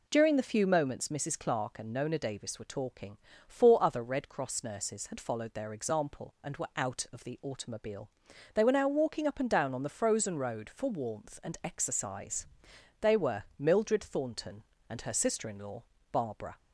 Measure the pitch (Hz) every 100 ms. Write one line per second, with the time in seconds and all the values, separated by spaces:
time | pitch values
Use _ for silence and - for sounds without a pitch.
0 | _ 294 311 285 - 220 190 180 139 120
1 | - 147 165 - - 117 107 - 110 120
2 | 151 160 117 104 117 - 110 - 131 -
3 | 98 104 _ - - - 240 233 170 123
4 | 117 131 - - 131 - 117 101 - 101
5 | - 113 - 120 113 - 107 107 - 156
6 | 143 - - _ 143 139 - - 131 120
7 | - 123 - 123 139 131 - 110 113 101
8 | 110 _ _ - - - 220 269 277 294
9 | 311 - 302 - 247 196 139 127 143 -
10 | 226 220 214 160 127 110 107 - 269 185
11 | 120 107 - - - - - - - 165
12 | 104 98 - - - - - - - _
13 | 214 220 143 104 - - 143 190 220 214
14 | - 165 127 107 - 101 _ _ _ 113
15 | 131 - 254 - 113 101 101 101 _ _
16 | _ 135 113 101 92 - _